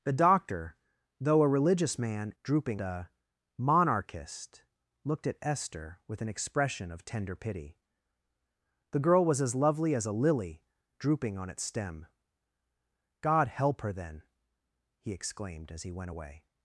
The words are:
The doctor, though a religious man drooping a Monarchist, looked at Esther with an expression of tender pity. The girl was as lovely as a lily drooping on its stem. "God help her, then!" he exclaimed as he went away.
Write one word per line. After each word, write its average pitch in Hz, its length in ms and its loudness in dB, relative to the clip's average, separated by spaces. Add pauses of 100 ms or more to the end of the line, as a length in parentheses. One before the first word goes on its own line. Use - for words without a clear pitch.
The 139 100 0
doctor, 131 640 2 (420)
though 151 220 6
a 147 60 8
religious 147 520 4
man 107 440 -2
drooping 131 380 0
a 90 300 -6 (460)
Monarchist, 127 1080 -2 (400)
looked 147 220 -4
at 131 140 -2
Esther 85 680 -6
with 110 140 -8
an 110 80 -4
expression 110 600 -2
of 85 140 -12
tender 95 320 -4
pity. 82 400 -8 (1120)
The 147 80 0
girl 175 260 6
was 147 160 2
as 127 140 0
lovely 151 400 2
as 110 100 0
a 107 80 -2
lily 110 520 0 (340)
drooping 131 380 -2
on 92 120 -8
its - 140 -10
stem. 82 440 -6 (1120)
"God 156 280 2
help 143 340 0
her, 104 100 -2
then!" 80 300 -10 (760)
he 107 140 -8
exclaimed 85 580 -10
as 82 120 -10
he 92 80 -8
went 90 200 -8
away. 78 360 -12 (200)